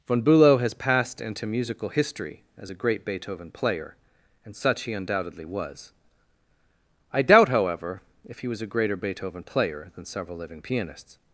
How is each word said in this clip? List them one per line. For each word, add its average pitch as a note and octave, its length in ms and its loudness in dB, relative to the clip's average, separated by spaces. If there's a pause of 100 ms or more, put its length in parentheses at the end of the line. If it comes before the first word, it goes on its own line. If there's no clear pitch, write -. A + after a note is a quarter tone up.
Von B2 140 2
Bülow D3 380 8
has A#2+ 140 0
passed - 480 0
into A2+ 260 -6
musical A#2 420 -4
history F#2 540 -4 (140)
as F#2+ 140 -16
a F#2+ 40 -12
great A2+ 320 -2
Beethoven F2+ 460 -8
player, E2 440 -4 (480)
and G#2 120 -16
such - 280 0
he A2+ 100 -6
undoubtedly F#2 520 -4
was. E2 480 -8 (1200)
I C#3 80 2
doubt, G3 280 8
however, F#2 520 0 (240)
if - 140 -16
he B2+ 80 -6
was A2 140 -4
a A2 40 -4
greater G#2+ 300 -2
Beethoven F#2 480 -6
player E2 500 -4
than F2 120 -14
several F2 320 -8
living D#2+ 240 -12
pianists. G2+ 580 -8 (140)